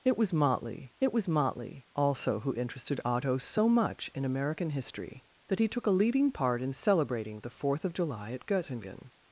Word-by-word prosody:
It 255 -1 +4
was 220 -5 +2
Motley 130 -4 0
it 265 -2 +2
was 225 -5 0
Motley 135 -5 -1
also 140 -1 +1
who 135 -2 -2
interested 125 +3 -3
Otto 125 +2 +1
so 215 - +2
much 235 -2 +2
in 135 - -3
American 145 +5 -1
history 135 -2 -6 0.2
that 195 - 0
he 225 - +5
took 240 +1 -5
a - - +6
leading 240 +9 +4
part 125 - 0
in 130 +1 -2
celebrating 125 - +1
the 120 - -9
Fourth 140 +4 -2
of 180 -3 -2
July 125 - -3
at 130 - -8
Göttingen. 130 - -4
140 Hz, 185 wpm, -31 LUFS, 125-195 Hz, 0.2 s, a